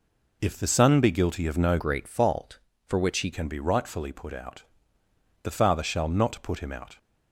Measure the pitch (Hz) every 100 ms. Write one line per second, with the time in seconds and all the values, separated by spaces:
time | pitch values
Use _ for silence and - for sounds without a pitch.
0 | _ _ _ _ 95 - - - 127 147
1 | 120 87 87 - 80 78 87 85 78 71
2 | - - 113 - - - _ _ _ 95
3 | 92 - 92 85 78 76 76 110 - -
4 | 73 - 78 67 64 - _ _ _ _
5 | _ _ _ _ - - 107 80 - 90
6 | 78 90 117 - - 87 71 65 - -
7 | _ _ _